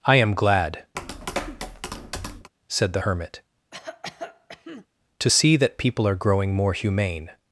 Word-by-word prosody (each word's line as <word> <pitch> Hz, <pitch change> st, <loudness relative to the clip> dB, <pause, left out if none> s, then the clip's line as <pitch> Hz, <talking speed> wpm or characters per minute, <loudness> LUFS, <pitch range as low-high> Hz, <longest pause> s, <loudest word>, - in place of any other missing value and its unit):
I 130 Hz, -, +7 dB
am 110 Hz, -5 st, +5 dB
glad," 100 Hz, -5 st, 0 dB, 1.8 s
said -, -, 0 dB
the -, -, -2 dB
hermit," 85 Hz, -3 st, -5 dB, 1.8 s
to -, -, +2 dB
see 155 Hz, +1 st, +7 dB
that 140 Hz, -, 0 dB
people 120 Hz, -4 st, -1 dB
are 100 Hz, -, +1 dB
growing 95 Hz, -1 st, 0 dB
more 100 Hz, 0 st, 0 dB
humane." 95 Hz, -5 st, -3 dB
100 Hz, 110 wpm, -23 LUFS, 95-110 Hz, 1.8 s, I